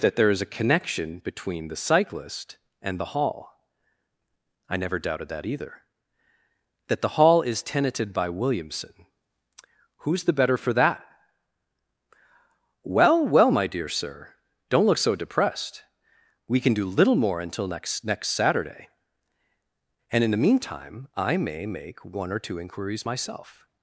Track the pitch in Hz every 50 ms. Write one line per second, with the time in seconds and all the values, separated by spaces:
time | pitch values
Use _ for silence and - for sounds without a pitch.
0 | - 101 - - 110 104 101 92 98 - - - 110 117 147 180 - - - -
1 | 82 80 82 90 _ - - - - 98 87 82 80 78 80 - - - 156 180
2 | 208 - - 76 71 - - - - - - _ _ _ _ _ - 98 92 87
3 | 87 - - 143 147 117 - - - - _ _ _ _ _ _ _ _ _ _
4 | _ _ _ _ _ _ _ _ _ _ _ _ _ - 87 92 92 87 92 87
5 | - 87 80 78 80 78 78 78 78 104 135 135 73 69 - - _ _ _ _
6 | _ _ _ _ _ _ _ _ _ _ _ _ _ _ _ _ _ - 117 -
7 | - 107 - - 156 165 170 170 - 123 113 - - - - 143 139 131 - -
8 | 113 104 92 101 90 87 87 92 117 139 123 92 80 78 - - - - - -
9 | 90 _ _ _ _ _ _ _ _ _ _ - _ _ _ _ _ _ _ _
10 | - 147 170 180 - - 156 139 131 123 127 123 - 127 113 117 139 170 - -
11 | - - _ _ _ _ _ _ _ _ _ _ _ _ _ _ _ _ _ _
12 | _ _ _ _ _ _ _ _ _ _ _ _ _ _ _ _ _ - 92 107
13 | 143 262 330 339 311 202 143 160 226 269 180 107 98 92 - 87 80 73 - -
14 | - 76 69 73 - - _ _ _ _ _ _ _ _ 127 139 202 220 165 -
15 | - 123 101 85 85 - - - 190 - - - - - - - - _ _ _
16 | _ _ _ _ _ _ _ _ _ - 123 127 - 135 113 104 98 92 95 123
17 | 185 254 254 165 117 101 90 85 87 85 - - 101 92 87 80 - - - -
18 | - 107 101 - - - - - 104 139 170 110 80 - - - - _ _ _
19 | _ _ _ _ _ _ _ _ _ _ _ _ _ _ _ _ _ _ _ _
20 | _ _ - 117 117 113 107 104 127 190 254 254 - - - 69 69 71 82 113
21 | 135 - _ 98 95 107 151 190 156 87 78 80 95 110 95 76 71 85 - -
22 | - 92 92 101 92 90 98 110 - - 95 85 87 90 - 104 98 98 107 107
23 | - 117 123 127 - - - - - - - _ _ _ _ _